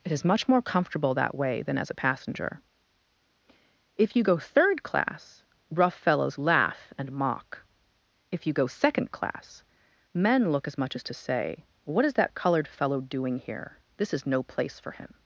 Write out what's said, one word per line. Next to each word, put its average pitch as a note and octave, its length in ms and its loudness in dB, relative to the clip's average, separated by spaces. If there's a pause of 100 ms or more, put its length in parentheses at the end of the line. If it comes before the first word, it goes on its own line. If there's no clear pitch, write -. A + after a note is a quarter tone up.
"It E3+ 80 -4
is D3 140 -2
much F#3+ 220 2
more B3+ 140 4
comfortable D#3 520 0
that C3 220 0
way B2+ 260 -2
than C#3 160 -2
as B2+ 120 -4
a - 120 -8
passenger. - 600 -4 (1400)
If G#3 180 2
you A#3+ 80 4
go F#3 140 4
third E4+ 460 2
class, - 640 -4 (240)
rough F3 240 2
fellows C#3 440 0
laugh C#3+ 600 0
and C3+ 140 -8
mock; C3+ 540 -6 (680)
if - 160 -6
you D3+ 60 -2
go C3+ 140 2
second - 440 0
class, - 520 -10 (500)
men G#3 380 2
look C#3+ 160 0
as D3 100 -6
much C3 180 -2
as - 80 -8
to - 100 -10
say, A#2+ 520 -6 (200)
'What F3 200 2
is D4+ 100 -2
that - 200 0
colored E3 320 2
fellow C#3 320 -2
doing C3 380 -2
here? - 400 -10 (200)
This G#3 160 -2
is C#3 120 -4
no C3 160 0
place - 380 -4
for - 120 -10
him.' - 220 -18 (120)